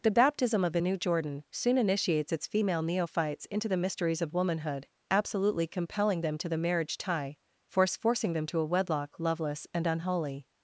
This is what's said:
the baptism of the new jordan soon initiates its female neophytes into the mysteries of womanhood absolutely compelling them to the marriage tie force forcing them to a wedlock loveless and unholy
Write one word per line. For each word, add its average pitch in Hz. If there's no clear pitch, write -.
the 226
baptism 226
of 165
the 170
new 180
jordan 156
soon 247
initiates 185
its -
female 190
neophytes 165
into 208
the 190
mysteries 175
of 156
womanhood 160
absolutely 190
compelling 185
them 156
to 165
the 160
marriage 165
tie 143
force 185
forcing 220
them 156
to 165
a 156
wedlock 165
loveless 160
and 165
unholy 165